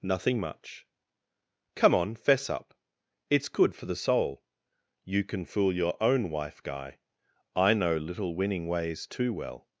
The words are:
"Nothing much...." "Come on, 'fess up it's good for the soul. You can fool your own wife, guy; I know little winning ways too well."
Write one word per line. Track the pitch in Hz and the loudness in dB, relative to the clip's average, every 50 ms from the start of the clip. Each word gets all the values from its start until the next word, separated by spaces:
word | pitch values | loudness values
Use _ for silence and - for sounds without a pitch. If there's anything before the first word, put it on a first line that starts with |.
"Nothing | - 92 92 92 - 127 127 113 | 0 0 -2 0 2 0 0 0
much...." | 90 78 - _ - - - - _ _ _ _ _ _ _ _ _ _ _ _ _ _ _ _ _ _ _ | -2 -4 -6 _ -16 -16 -16 -16 _ _ _ _ _ _ _ _ _ _ _ _ _ _ _ _ _ _ _
"Come | - - 196 127 | 4 4 6 6
on, | 92 87 101 113 | 4 2 0 -6
'fess | - _ - 135 131 - - | -2 _ 2 2 2 2 -6
up | 78 64 - _ _ _ _ _ _ _ _ _ _ _ _ _ | -6 -6 -6 _ _ _ _ _ _ _ _ _ _ _ _ _
it's | 143 139 - | 0 0 0
good | - - - 180 98 - | -2 2 2 2 2 2
for | - - | -4 -6
the | 87 87 | -6 -6
soul. | - - - 127 123 87 71 69 - _ _ _ _ _ _ _ _ _ _ _ _ _ | -4 0 0 2 2 0 0 -4 -8 _ _ _ _ _ _ _ _ _ _ _ _ _
You | 92 98 101 98 | -2 -2 -2 0
can | - - 95 87 | -2 -4 -6 -6
fool | - - 104 98 95 92 | -4 0 2 2 2 2
your | 90 85 85 - - | 2 0 0 0 2
own | 110 120 135 131 107 85 | 2 2 2 2 0 -2
wife, | 78 76 76 73 - - | -4 -4 -6 -6 -10 -10
guy; | _ 76 69 69 67 69 - _ _ _ _ _ _ _ _ _ _ _ _ | _ -8 -8 -8 -10 -12 -14 _ _ _ _ _ _ _ _ _ _ _ _
I | 92 95 101 113 | 2 4 4 4
know | 107 92 85 82 | 4 2 2 2
little | 80 76 80 87 104 101 87 85 | 0 -2 -4 -4 -4 -4 -4 -2
winning | 87 95 101 98 90 82 | -2 -2 0 0 -2 -2
ways | 85 87 85 82 82 82 80 - | -2 -2 -2 -2 -4 -6 -8 -10
too | _ - - 123 123 107 | _ -6 -4 -4 -2 -2
well." | 82 69 64 62 62 _ _ _ _ | -4 -6 -8 -10 -12 _ _ _ _